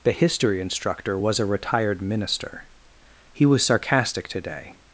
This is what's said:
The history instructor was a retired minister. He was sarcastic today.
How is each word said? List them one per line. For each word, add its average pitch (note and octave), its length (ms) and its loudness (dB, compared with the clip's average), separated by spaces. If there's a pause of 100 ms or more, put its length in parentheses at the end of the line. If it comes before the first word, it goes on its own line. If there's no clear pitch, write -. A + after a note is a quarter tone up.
The A#2+ 80 4
history A#2 480 2
instructor F#2+ 600 -4
was G#2 200 0
a G#2+ 80 0
retired G2+ 540 0
minister. - 680 -6 (640)
He C#3+ 140 4
was C#3 180 6
sarcastic - 640 0
today. E2 520 -10 (140)